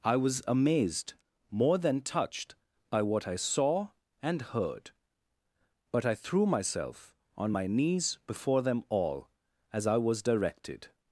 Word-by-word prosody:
I 115 Hz, +2 st, +4 dB
was 130 Hz, 0 st, +2 dB
amazed 130 Hz, -, +2 dB, 0.4 s
more 115 Hz, -, +4 dB
than 160 Hz, -7 st, +1 dB
touched -, -, -3 dB, 0.3 s
by 110 Hz, -, +2 dB
what 105 Hz, 0 st, 0 dB
I 90 Hz, -, -3 dB
saw 155 Hz, -, +1 dB, 0.3 s
and 160 Hz, +2 st, -1 dB
heard, 120 Hz, -, -4 dB, 1.0 s
but 120 Hz, 0 st, +1 dB
I 115 Hz, -2 st, +2 dB
threw 180 Hz, -, +1 dB
myself 180 Hz, -, -2 dB, 0.2 s
on 105 Hz, +2 st, -1 dB
my 95 Hz, -3 st, 0 dB
knees 155 Hz, -, +2 dB
before 135 Hz, -1 st, +1 dB
them 125 Hz, -3 st, -1 dB
all, 70 Hz, -1 st, -1 dB, 0.4 s
as 105 Hz, 0 st, -1 dB
I 110 Hz, +2 st, +4 dB
was 115 Hz, -2 st, +1 dB
directed. 110 Hz, -4 st, -1 dB
120 Hz, 140 wpm, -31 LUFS, 105-145 Hz, 1.0 s, I